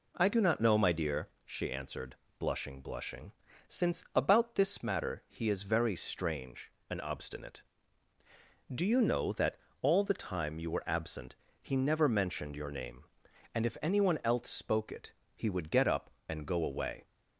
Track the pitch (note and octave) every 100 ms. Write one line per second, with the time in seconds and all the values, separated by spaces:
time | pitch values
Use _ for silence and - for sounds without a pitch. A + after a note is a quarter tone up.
0 | _ - G3 A3+ F#3+ D3+ A2+ G#2+ F#2+ D#2+
1 | D2+ C#2+ - _ - - C#2+ C2 C#2 C#2
2 | C2 - _ _ D#2 C#2+ D2 C2+ C2+ B1
3 | - B1 E2 - _ - _ - F3 E3+
4 | - - C#3 A3 - - F#3+ - A2+ F#2
5 | C#2 C2+ _ - A2 G2 G2 A2 A#2+ F2+
6 | - - F2 D2+ B1+ A#1+ - _ _ F2
7 | D2+ D2+ - A1 A1+ - _ _ _ _
8 | _ _ _ - - _ _ B2 F#3 B3
9 | F#3 D2 E2 A2 D#2 - _ _ C#3 F3+
10 | G3+ - - F#2 D2+ D#2 E2 E2 - E2
11 | D#2 - B1+ - _ _ - C3+ C3+ D#3
12 | D3 G#2+ F#2+ - D2+ D2 D2 C#2 B1 B1
13 | - _ - - - A#2 A2+ - D#3 G3+
14 | G3 D#3+ A#2 A#2+ - - - A2 - -
15 | - _ _ _ A2+ F2+ D#2+ B2 B2 D2+
16 | - _ - D#2 C#2+ F2 D#2 C2+ C2+ A1+
17 | - _ _